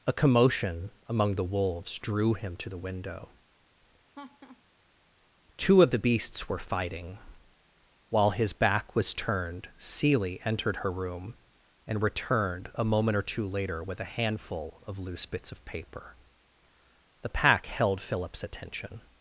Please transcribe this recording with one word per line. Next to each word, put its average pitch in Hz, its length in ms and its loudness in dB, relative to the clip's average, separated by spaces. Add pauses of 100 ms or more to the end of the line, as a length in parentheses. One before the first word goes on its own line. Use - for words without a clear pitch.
A 135 60 2
commotion 117 760 4 (180)
among 104 280 2
the 92 80 0
wolves 92 560 -2
drew 110 340 2
him 95 240 -6
to - 120 -8
the 95 80 -8
window. 92 520 -8 (2250)
Two 185 280 8
of 131 80 6
the 120 80 2
beasts - 500 0
were 95 80 -4
fighting. 90 640 -6 (920)
While 104 220 6
his 107 220 0
back 107 420 0
was - 180 2
turned 90 640 -4
Celie 104 680 0
entered 110 340 -2
her 95 140 -2
room 92 440 -6 (500)
and 107 160 -2
returned 101 720 0
a 120 100 -2
moment 110 320 4
or 101 60 2
two 104 260 -4
later 92 360 -4
with 90 160 -6
a - 160 -10
handful 107 720 -4
of 98 100 -8
loose 90 300 -4
bits - 240 -6
of - 120 -16
paper. - 520 -12 (1040)
The 123 80 -8
pack - 380 4
held 98 340 0
Philip's - 420 -4
attention. - 600 -10 (180)